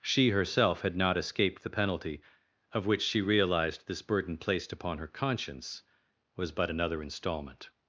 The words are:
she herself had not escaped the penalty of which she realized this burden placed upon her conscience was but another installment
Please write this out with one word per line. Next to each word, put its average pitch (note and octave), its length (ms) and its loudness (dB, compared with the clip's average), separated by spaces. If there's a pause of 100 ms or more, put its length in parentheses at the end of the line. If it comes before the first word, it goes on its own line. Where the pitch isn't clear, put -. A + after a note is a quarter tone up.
she B2+ 300 4
herself G2 500 2
had F2+ 140 -2
not F2+ 220 4
escaped F2+ 460 0
the - 60 -6
penalty F2 540 -2 (500)
of G2+ 140 -2
which G#2 160 2
she A2 200 0
realized F2+ 640 2
this F#2 160 -6
burden F2 360 -2
placed - 340 -2
upon E2+ 260 -6
her D#2+ 100 -8
conscience - 720 -6 (540)
was F2+ 160 -4
but F2 180 -2
another E2 320 -2
installment D2+ 680 -8 (200)